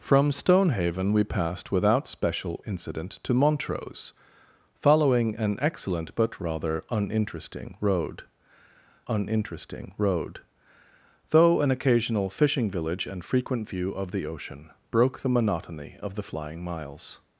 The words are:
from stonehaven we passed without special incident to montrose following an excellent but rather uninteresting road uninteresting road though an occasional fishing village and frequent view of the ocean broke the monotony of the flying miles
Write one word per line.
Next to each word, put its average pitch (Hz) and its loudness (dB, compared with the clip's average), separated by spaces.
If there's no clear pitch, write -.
from 143 4
stonehaven 101 2
we 107 4
passed 87 -2
without 104 2
special - -4
incident 90 -8
to - 0
montrose - -2
following 131 4
an 107 0
excellent 87 -2
but - 0
rather 80 -2
uninteresting 104 -4
road 90 0
uninteresting 104 -4
road 87 0
though 170 6
an 143 2
occasional 117 2
fishing 131 0
village 87 -2
and 92 -8
frequent 127 -2
view 92 -2
of 95 -4
the 92 -2
ocean 78 -10
broke 117 4
the 127 0
monotony 87 -2
of 98 -6
the 104 -4
flying 80 -8
miles 80 -8